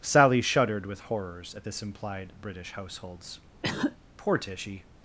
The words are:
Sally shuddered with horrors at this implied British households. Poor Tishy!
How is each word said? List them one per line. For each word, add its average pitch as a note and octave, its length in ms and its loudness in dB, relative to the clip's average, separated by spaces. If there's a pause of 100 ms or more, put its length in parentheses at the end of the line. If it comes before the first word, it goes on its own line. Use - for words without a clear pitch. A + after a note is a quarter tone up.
Sally C3 400 8
shuddered A2+ 440 2
with G2 160 -10
horrors F2 540 -6
at G#2 100 -14
this - 180 -8
implied G2 580 -8
British F2+ 340 -12
households. F2+ 720 -12 (760)
Poor G3 200 0
Tishy! F#2+ 480 -8 (200)